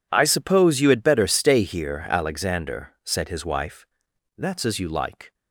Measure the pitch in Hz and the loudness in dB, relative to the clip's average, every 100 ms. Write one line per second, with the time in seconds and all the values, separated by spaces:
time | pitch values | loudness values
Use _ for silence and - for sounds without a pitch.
0 | _ 104 147 160 - 190 180 135 143 123 | _ 0 2 0 2 4 4 4 4 4
1 | 151 135 98 - 147 131 92 87 73 73 | 4 2 2 2 4 2 2 -4 -6 -8
2 | 82 87 80 78 95 90 78 60 69 _ | -4 -2 -2 -4 -4 -4 -6 -10 -12 _
3 | - - 80 82 80 71 73 - _ _ | -8 -6 -4 -8 -4 -4 -6 -12 _ _
4 | _ _ _ - 156 180 120 98 87 78 | _ _ _ -10 -8 -4 -4 -4 -4 -4
5 | 64 - - _ _ | -6 -10 -20 _ _